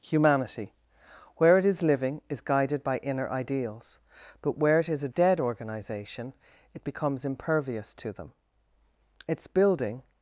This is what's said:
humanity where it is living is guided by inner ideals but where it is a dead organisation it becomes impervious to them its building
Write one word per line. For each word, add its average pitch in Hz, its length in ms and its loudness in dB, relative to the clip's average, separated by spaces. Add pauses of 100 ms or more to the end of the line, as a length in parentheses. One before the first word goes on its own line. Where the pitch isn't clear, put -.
humanity 143 720 2 (640)
where 165 200 8
it 190 80 2
is 196 180 2
living 143 440 0
is 139 140 -6
guided 139 420 0
by 135 160 -2
inner 131 300 -4
ideals 123 720 -6 (420)
but - 160 -2
where 151 220 4
it 165 100 0
is 147 140 -2
a 139 60 -4
dead 175 340 4
organisation 110 920 -6 (400)
it - 120 -16
becomes 139 420 -4
impervious 135 720 -4
to 107 160 -8
them 82 200 -14 (960)
its - 220 -4
building 135 560 2 (180)